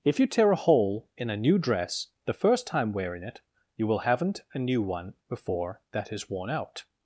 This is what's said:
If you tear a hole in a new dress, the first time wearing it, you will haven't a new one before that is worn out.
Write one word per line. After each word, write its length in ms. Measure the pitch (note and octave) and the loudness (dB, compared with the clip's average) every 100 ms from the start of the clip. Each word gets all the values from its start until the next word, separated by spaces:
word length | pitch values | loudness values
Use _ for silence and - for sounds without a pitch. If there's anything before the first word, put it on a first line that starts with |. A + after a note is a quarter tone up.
If 160 | D3 D3 | 2 2
you 60 | |
tear 260 | C4 - G#3+ | 2 4 4
a 40 | |
hole 540 | F#3+ - C#3+ G2+ G#2 _ | 4 4 4 4 -2 _
in 140 | - A#2 | -8 -6
a 80 | G#2 | 0
new 220 | A#2+ G3 | 4 4
dress, 480 | C3+ F#2+ F2+ - - _ | 2 -2 -2 -8 -12 _
the 80 | - | -6
first 320 | - G3 A#3+ | 0 2 2
time 260 | - D#3 A2+ | 0 -2 -2
wearing 300 | G2+ F2+ F2 | -2 -4 -6
it, 200 | F#2+ - _ _ _ - | -10 -14 _ _ _ -4
you 80 | |
will 140 | A2 G#2 | 0 0
haven't 420 | A#2+ B2+ F3+ G3 _ | 2 0 0 -4 _
a 60 | C#3 | -6
new 220 | B2+ B2+ | -2 0
one 320 | G2+ F2 F2+ - _ | -2 -4 -8 -16 _
before 520 | A#2+ - F2+ F2 - _ | -10 -4 -4 -4 -8 _
that 200 | G#2+ - | -8 -6
is 180 | G#2 - | -10 -8
worn 200 | F#2+ F#2+ | -8 -4
out. 360 | D3 - - - _ | -6 -6 -14 -20 _